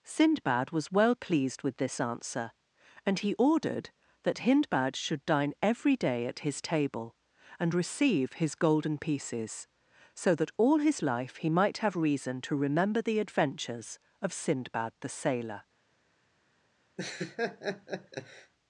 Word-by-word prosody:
Sindbad 295 Hz, -, +3 dB
was 160 Hz, +2 st, -3 dB
well 220 Hz, +5 st, +6 dB
pleased 140 Hz, -, -1 dB
with 135 Hz, -4 st, -3 dB
this 135 Hz, 0 st, -3 dB
answer, 120 Hz, -2 st, -4 dB, 0.5 s
and 195 Hz, -3 st, +2 dB
he 205 Hz, -2 st, -1 dB
ordered 295 Hz, +7 st, +2 dB, 0.3 s
that -, -, 0 dB
Hindbad 240 Hz, -, +3 dB
should 155 Hz, -3 st, -3 dB
dine 145 Hz, -3 st, +2 dB
every 240 Hz, +7 st, +3 dB
day 120 Hz, -, -1 dB
at 125 Hz, -, -6 dB
his 145 Hz, -2 st, -3 dB
table, 140 Hz, -8 st, -2 dB, 0.4 s
and 170 Hz, 0 st, +1 dB
receive 180 Hz, -, +2 dB
his 160 Hz, -5 st, -2 dB
golden 155 Hz, -2 st, +2 dB
pieces, 125 Hz, -, -5 dB, 0.5 s
so 185 Hz, -, +3 dB
that 160 Hz, 0 st, -1 dB
all 270 Hz, +9 st, +6 dB
his 300 Hz, -4 st, +2 dB
life 130 Hz, -4 st, -2 dB
he 160 Hz, -, -1 dB
might 185 Hz, +5 st, +3 dB
have 210 Hz, -4 st, 0 dB
reason 140 Hz, -6 st, 0 dB
to 150 Hz, -, -3 dB
remember 170 Hz, +11 st, +2 dB
the 225 Hz, -1 st, 0 dB
adventures 135 Hz, -, -2 dB, 0.2 s
of 195 Hz, -, -2 dB
Sindbad 125 Hz, -9 st, -3 dB
the 140 Hz, -, -7 dB
Sailor. 115 Hz, -7 st, -3 dB
155 Hz, 130 wpm, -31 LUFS, 130-205 Hz, 0.5 s, well